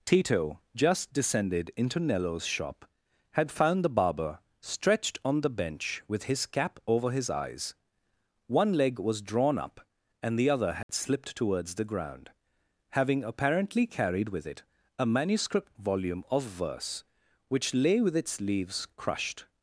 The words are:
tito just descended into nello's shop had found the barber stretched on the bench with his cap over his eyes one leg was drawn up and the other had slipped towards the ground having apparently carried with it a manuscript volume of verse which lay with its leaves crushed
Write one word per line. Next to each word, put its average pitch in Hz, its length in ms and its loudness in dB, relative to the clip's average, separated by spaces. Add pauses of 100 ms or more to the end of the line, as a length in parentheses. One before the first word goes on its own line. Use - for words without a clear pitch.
tito 98 540 2 (160)
just 151 380 2
descended 98 640 0
into 127 220 0
nello's 90 460 0
shop - 400 -6 (460)
had 156 200 0
found 170 340 2
the 165 40 4
barber 80 500 0 (200)
stretched - 640 0
on 143 180 2
the 143 80 0
bench 85 580 -4
with 104 160 -2
his - 220 -2
cap - 420 -4
over 120 240 2
his 127 180 -2
eyes 69 460 -4 (720)
one 190 260 4
leg 135 240 2
was 107 240 0
drawn 120 380 2
up 69 220 -8 (420)
and 113 160 0
the 127 100 4
other 113 240 2
had - 220 -8
slipped - 420 -4
towards 90 400 -2
the 110 100 -2
ground 82 460 -6 (600)
having 135 340 2
apparently 180 640 0
carried 101 400 0
with 80 180 -6
it 71 160 -10 (360)
a 123 80 0
manuscript 175 720 0
volume 95 520 -2
of 139 140 0
verse 87 580 -6 (460)
which 131 260 0
lay 170 260 4
with 180 140 2
its - 260 -2
leaves 98 540 -2
crushed - 520 -4 (160)